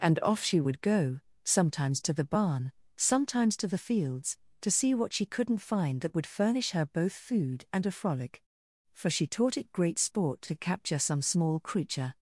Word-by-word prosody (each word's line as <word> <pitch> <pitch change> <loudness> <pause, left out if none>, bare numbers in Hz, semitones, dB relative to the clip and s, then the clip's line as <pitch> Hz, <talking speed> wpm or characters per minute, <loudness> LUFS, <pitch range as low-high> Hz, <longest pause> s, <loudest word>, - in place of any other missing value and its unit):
And 165 -1 +5
off 210 0 +2
she 180 - +4
would 135 -3 -1
go 170 -11 +2 0.3
sometimes 145 -7 +3
to 165 - +1
the 155 0 0
barn, 145 -6 0 0.3
sometimes 245 -5 +3
to 215 - -2
the 190 0 -1
fields 150 - -2 0.3
to 205 - -1
see 265 +7 +5
what 235 -1 -1
she 205 - +1
couldn't 245 -2 -1
find 175 - -2
that 165 +3 -4
would 160 -3 0
furnish 230 +4 +1
her 160 -5 0
both 170 +5 -1
food 140 - -3
and 195 0 -1
a 200 - +1
frolic. 130 -8 -4 0.5
For 175 - -2
she 160 +1 +1
taught 245 - +1
it - - -6
great 175 -4 0
sport 170 - +1
to 165 - -5
capture 175 -1 -2
some 145 +1 +2
small 160 +3 +2
creature. 140 -7 -4
170 Hz, 190 wpm, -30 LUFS, 145-210 Hz, 0.5 s, And